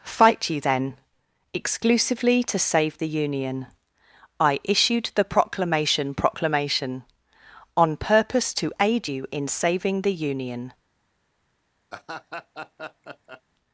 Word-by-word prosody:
Fight 225 Hz, -4 st, +4 dB
you, 155 Hz, -3 st, -3 dB
then, 135 Hz, -1 st, -1 dB, 0.6 s
exclusively 245 Hz, +1 st, +2 dB
to 200 Hz, -, -3 dB
save 155 Hz, -3 st, +1 dB
the 160 Hz, -, -4 dB
Union. 135 Hz, -4 st, -4 dB, 0.7 s
I 150 Hz, -3 st, +3 dB
issued 235 Hz, +3 st, +2 dB
the 205 Hz, -, +3 dB
proclamation 155 Hz, -7 st, 0 dB
proclamation 145 Hz, -5 st, -1 dB, 0.7 s
on 165 Hz, -2 st, +4 dB
purpose 220 Hz, -, +2 dB
to 155 Hz, -2 st, -2 dB
aid 210 Hz, -2 st, +1 dB
you 135 Hz, -2 st, -7 dB
in 145 Hz, -2 st, -5 dB
saving 185 Hz, +6 st, 0 dB
the 200 Hz, 0 st, 0 dB
Union. 130 Hz, -6 st, -6 dB
155 Hz, 95 wpm, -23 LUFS, 140-205 Hz, 0.7 s, Fight